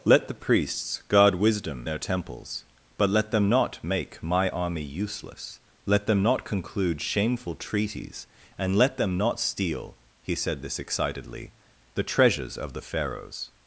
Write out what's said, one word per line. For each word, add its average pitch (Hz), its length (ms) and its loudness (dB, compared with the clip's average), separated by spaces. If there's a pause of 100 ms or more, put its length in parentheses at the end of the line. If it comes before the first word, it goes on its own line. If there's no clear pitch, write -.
Let 131 240 6
the 135 60 -6
priests - 760 -2
guard 101 260 8
wisdom 90 520 0
their 76 160 -4
temples, - 640 -6 (320)
but 101 140 2
let 107 200 2
them 104 180 4
not 117 320 2
make 92 400 -4
my 90 300 0
army 85 320 -2
useless, - 800 -8 (260)
let 101 220 2
them 101 120 4
not 110 240 2
conclude 90 560 0
shameful 107 540 -2
treaties, - 720 -4 (320)
and 95 160 0
let 117 220 4
them 95 200 0
not 101 220 0
steal," 73 580 -4 (240)
he 90 140 -4
said 76 280 -4
this 71 180 -8
excitedly, 62 720 -6 (420)
"the 101 80 0
treasures 85 560 2
of 69 140 -6
the 73 100 -8
pharaohs. 58 680 -6 (160)